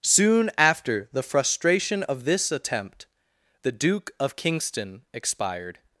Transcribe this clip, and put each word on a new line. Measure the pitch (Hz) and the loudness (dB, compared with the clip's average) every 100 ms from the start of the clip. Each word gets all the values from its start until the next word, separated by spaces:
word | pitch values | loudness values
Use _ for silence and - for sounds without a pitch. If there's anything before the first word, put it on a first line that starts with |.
Soon | - - 208 226 220 - | 4 4 6 4 2 4
after | 156 160 - 107 101 | 4 4 -2 -4 -2
the | 131 | -6
frustration | - 143 131 - 170 185 - 202 | 0 0 0 0 2 2 0 -4
of | 190 131 | -4 -4
this | 123 185 - | -2 -2 -2
attempt | 147 - 117 98 _ - _ _ _ _ _ | -4 -4 -6 -6 _ -20 _ _ _ _ _
the | 131 | -6
Duke | 117 151 202 - _ | 0 0 0 -6 _
of | 139 - | -4 -2
Kingston | 165 160 - - 98 95 _ | -2 -2 -4 -8 -10 -14 _
expired. | 120 - - 98 90 90 87 _ _ | -8 -8 -4 -6 -6 -12 -16 _ _